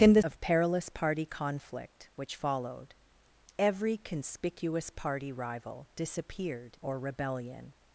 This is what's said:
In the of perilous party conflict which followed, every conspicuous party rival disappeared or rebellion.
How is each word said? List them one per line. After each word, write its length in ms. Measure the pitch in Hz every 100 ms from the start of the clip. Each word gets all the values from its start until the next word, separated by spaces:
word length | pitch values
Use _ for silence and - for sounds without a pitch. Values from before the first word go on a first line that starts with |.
In 120 | 214
the 100 | 214
of 160 | 170 -
perilous 500 | - 165 175 180 -
party 360 | - 156 156
conflict 840 | 156 - 143 143 - 123 117 _ -
which 220 | - 139 -
followed, 580 | 147 135 123 127 127 - _ _ _ _ - -
every 380 | 208 190 220 226
conspicuous 920 | - 160 - - 175 - 170 160 -
party 420 | - 151 139 139
rival 560 | 127 120 117 113 120 139 -
disappeared 800 | 165 - - - 180 120 120 -
or 160 | 139 135
rebellion. 760 | 135 135 135 127 120 127 123 - _